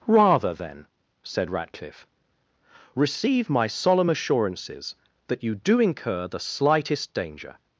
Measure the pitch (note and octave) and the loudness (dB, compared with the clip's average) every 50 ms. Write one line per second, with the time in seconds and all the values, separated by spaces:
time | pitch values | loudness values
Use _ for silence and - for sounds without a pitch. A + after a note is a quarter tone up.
0 | _ - G#3+ A3 G#3 G3 E3+ C3 - F#2 E2+ - F2+ D#2 C#2+ C#2+ D2+ _ _ _ | _ 6 6 6 8 6 4 4 2 -2 -4 -4 -10 -12 -12 -16 -20 _ _ _
1 | _ _ _ _ _ - - G#2 F#2 D#2+ F#2 F2 E2 - - - - D2 - - | _ _ _ _ _ -6 -4 -4 -2 -2 -4 -6 -6 -8 -12 -16 -16 -16 -16 -20
2 | - _ _ _ _ _ _ _ _ _ _ _ _ _ _ - - _ _ B2+ | -20 _ _ _ _ _ _ _ _ _ _ _ _ _ _ -20 -20 _ _ 0
3 | D3 C#3 - - - C#4 C4 B3 A3+ - C#3+ B2 A2+ G#2+ - - - F3+ F#3 F#3 | 0 0 0 -2 0 0 2 0 0 0 0 0 0 0 -2 0 2 4 4 4
4 | F3+ E3+ D#3 - - - D3 B2 G#2+ F#2+ F2+ - - - D2 C#2 C#2 - - _ | 4 2 0 -2 0 0 2 2 2 0 -2 -6 -12 -14 -14 -12 -14 -16 -16 _
5 | _ _ _ _ _ - C3+ - - A2+ A2 G2+ _ F#3+ A3 B3 A#3 F#3+ D3 - | _ _ _ _ _ -6 -6 -4 -2 -6 -6 -2 _ 2 2 4 4 2 0 -2
6 | - A#2+ G2 F2+ F2+ F2+ - F2+ - - - - C#3 D3 D#3 D#3 D3 - D3+ - | -4 -4 -4 -4 -4 -6 -8 -10 -10 -10 -4 0 2 2 2 2 0 -2 -4 -4
7 | - _ _ A2 F2+ D#2+ D2+ D2 - C#2 - _ _ _ _ | -6 _ _ -6 -6 -6 -10 -14 -16 -18 -18 _ _ _ _